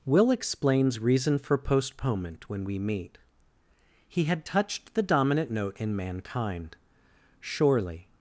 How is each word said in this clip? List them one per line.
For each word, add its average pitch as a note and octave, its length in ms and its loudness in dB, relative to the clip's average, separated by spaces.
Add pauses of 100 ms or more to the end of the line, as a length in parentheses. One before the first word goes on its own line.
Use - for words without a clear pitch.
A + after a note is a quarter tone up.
Will G3 260 4
explains C3+ 680 0
reason C3 380 2
for C#3 200 0
postponement B2+ 920 -2
when G2 160 -6
we G2 140 -4
meet." G2+ 400 -6 (920)
He E3+ 160 0
had D#3+ 220 -2
touched - 500 -2
the A3 80 0
dominant D3 480 2
note G#2 300 -2
in G#2+ 160 -2
mankind. F#2 840 -6 (640)
"Surely!" G2+ 680 0 (140)